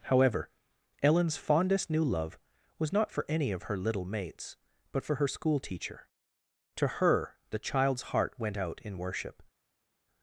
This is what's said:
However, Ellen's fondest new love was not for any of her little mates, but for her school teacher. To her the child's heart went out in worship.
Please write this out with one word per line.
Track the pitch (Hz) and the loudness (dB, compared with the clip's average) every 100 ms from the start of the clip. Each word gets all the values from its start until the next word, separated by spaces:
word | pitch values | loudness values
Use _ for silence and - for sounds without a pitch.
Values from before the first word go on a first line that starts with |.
However, | - 131 131 92 - _ _ _ _ _ | 4 4 6 2 -6 _ _ _ _ _
Ellen's | 143 170 170 - | 2 4 2 -2
fondest | - 151 185 190 - | 2 2 4 0 0
new | 156 | 0
love | 151 85 80 - _ _ _ _ | 2 0 -2 -8 _ _ _ _
was | 151 | -2
not | 196 220 | 0 0
for | - - | -2 -2
any | 160 127 | 0 0
of | 92 | -2
her | - 98 | -2 -2
little | 101 104 | 0 -2
mates, | 92 104 87 - - - _ _ _ | -4 -4 -6 -10 -14 -16 _ _ _
but | 135 | -6
for | - | -2
her | 139 143 | 0 0
school | - 160 147 | 0 0 0
teacher. | - 87 - - - _ _ _ _ _ _ - | -2 -8 -8 -12 -20 _ _ _ _ _ _ -2
To | 139 | -2
her | - 180 107 78 _ _ | 2 4 4 0 _ _
the | 110 | -8
child's | - 135 135 127 | -2 0 2 0
heart | - 120 92 - | -2 0 0 -2
went | 110 101 | -4 -2
out | 90 - | -4 -4
in | 104 92 | -8 -6
worship. | 92 - - - - _ _ _ _ _ _ _ | -4 -4 -8 -14 -20 _ _ _ _ _ _ _